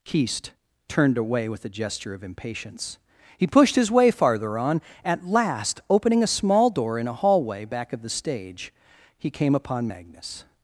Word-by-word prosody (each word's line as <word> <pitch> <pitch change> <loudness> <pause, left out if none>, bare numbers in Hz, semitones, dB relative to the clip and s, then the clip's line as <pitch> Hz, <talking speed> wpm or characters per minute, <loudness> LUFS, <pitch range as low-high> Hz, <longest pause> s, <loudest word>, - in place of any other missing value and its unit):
Keast - - -2 0.4
turned 135 - +3
away 115 0 -1
with 110 -2 -8
a - - -7
gesture 105 -1 -7
of 95 +1 -14
impatience. 100 +2 -10 0.4
He 185 - +1
pushed 280 +2 +6
his 245 -4 +3
way 245 0 +7
farther 110 - 0
on. 150 +7 -1 0.2
At 170 -1 -2
last, 225 +3 0
opening 230 +4 +4
a 220 - +2
small 210 +5 +4
door 115 - -3
in 115 - -4
a 120 - -6
hallway 125 - +1
back 120 +3 -8
of 130 - -7
the 115 - -11
stage, 95 - -6 0.4
he - - -5
came 140 -2 +1
upon 130 -4 -3
Magnus. 90 -6 -11
125 Hz, 175 wpm, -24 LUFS, -, 0.4 s, way